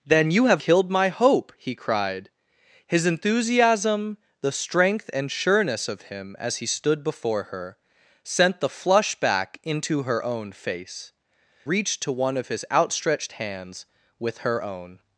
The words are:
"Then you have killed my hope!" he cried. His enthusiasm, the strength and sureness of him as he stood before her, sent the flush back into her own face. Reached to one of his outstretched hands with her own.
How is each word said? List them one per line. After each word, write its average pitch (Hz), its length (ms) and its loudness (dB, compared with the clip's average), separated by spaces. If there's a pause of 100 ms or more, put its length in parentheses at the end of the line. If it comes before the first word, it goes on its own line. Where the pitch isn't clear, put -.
"Then 156 260 4
you 214 140 4
have 196 180 4
killed 180 320 4
my 190 180 2
hope!" 226 480 2
he 123 180 -6
cried. 98 540 -4 (580)
His 170 180 0
enthusiasm, 214 1120 2 (240)
the 139 100 0
strength 190 640 0
and 139 180 -4
sureness 185 560 0
of 104 160 -8
him 98 360 -12
as 120 180 -6
he 117 100 -8
stood 147 360 -2
before 113 420 -4
her, 92 320 -12 (460)
sent - 380 2
the 135 80 0
flush - 460 2
back 98 480 -2
into 151 400 -4
her 117 200 -2
own 113 300 -6
face. - 600 -10 (540)
Reached 196 360 -2
to 147 80 -2
one 131 260 0
of 123 100 -4
his 113 240 -4
outstretched - 640 0
hands 95 520 -10 (340)
with 117 180 -4
her 117 240 -2
own. 92 380 -10 (180)